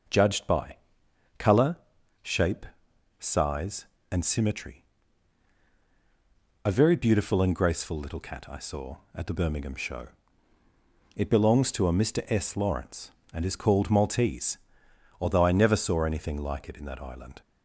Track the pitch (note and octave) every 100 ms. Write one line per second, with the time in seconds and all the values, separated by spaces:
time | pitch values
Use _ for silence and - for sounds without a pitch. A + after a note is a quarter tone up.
0 | _ G#2 G2+ - - D#2+ - - _ _
1 | _ _ _ _ A2+ G#2+ C#3 F3 _ _
2 | _ _ - - F2 A#2 - _ _ _
3 | _ _ - - D2 C#2+ F#2 - - _
4 | _ F2+ - - G#2+ - - - _ _
5 | _ _ _ _ _ _ _ _ _ _
6 | _ _ _ _ _ _ G#2+ F#2+ D#3 F3
7 | A#2 G#2 G2 F#2+ F#2 E2 F2+ D#2+ - D#2+
8 | D2 D#2+ - - - C2+ - D2+ C2 -
9 | _ F2 E2+ E2 E2 D2+ C2+ C2 - B1+
10 | B1 _ _ _ _ _ _ _ _ _
11 | _ - G#2 A2 G#2+ A#2+ B2+ - F2+ F2
12 | A2 - - G#2+ - G2+ G2+ B1+ - -
13 | - _ _ E2 F2+ - A2 G2 F2+ G#2
14 | G#2 - A#2+ - - - _ _ _ _
15 | _ _ F2 F#2 F2 F#2 G#2+ G#2 - E2
16 | D#2+ D#2 - D2 C#2+ C#2 - C2+ C#2+ C2+
17 | C2+ B1 C2 C2 _ _